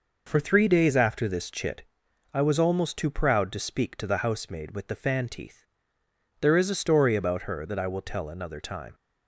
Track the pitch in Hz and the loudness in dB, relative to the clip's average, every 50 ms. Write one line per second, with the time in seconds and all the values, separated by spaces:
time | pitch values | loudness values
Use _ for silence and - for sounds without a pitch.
0 | _ _ _ _ _ - - 151 - - - 208 214 208 180 170 165 156 127 131 | _ _ _ _ _ -2 -2 0 2 4 4 4 6 6 4 4 4 4 4 4
1 | 120 110 - - 120 101 92 87 - - - - - 82 - - - _ _ _ | 2 2 2 -2 -4 -2 -2 -4 -6 -8 -10 -6 -6 -6 -6 -8 -16 _ _ _
2 | _ _ _ _ _ _ - 139 143 151 147 156 165 170 175 175 175 147 - - | _ _ _ _ _ _ -2 0 2 2 4 4 2 2 2 0 0 -2 -4 -4
3 | - 147 - - 151 143 120 107 98 92 - 101 - - _ - 120 - - - | -4 -4 0 2 2 4 4 4 2 0 -4 -8 -8 -6 _ -2 -2 -2 -4 -10
4 | - 92 98 92 - 117 110 - - - 95 80 78 80 - 101 - - 107 - | -2 -2 -2 0 0 -2 -2 -4 -6 -10 -10 -10 -10 -8 -8 -10 -8 -8 -10 -4
5 | - 139 131 131 123 113 - - 60 - - _ _ _ _ _ _ _ _ _ | -4 -2 -2 -2 -4 -4 -8 -12 -12 -16 -18 _ _ _ _ _ _ _ _ _
6 | _ _ _ _ _ _ _ _ - 147 160 175 185 196 196 - - - 160 151 | _ _ _ _ _ _ _ _ 2 4 4 4 2 0 -4 -4 0 2 4 4
7 | 139 123 110 104 90 90 90 90 - - 92 73 78 87 104 95 92 95 92 95 | 6 4 2 2 0 0 -2 -2 -4 -6 -6 -6 -6 -6 -4 -4 -4 -4 -6 -6
8 | - - - 101 82 76 82 92 92 80 78 76 - - 98 85 67 55 50 _ | -6 -6 -6 -6 -6 -8 -10 -10 -10 -10 -10 -12 -10 -10 -10 -10 -12 -14 -18 _
9 | _ _ _ _ _ | _ _ _ _ _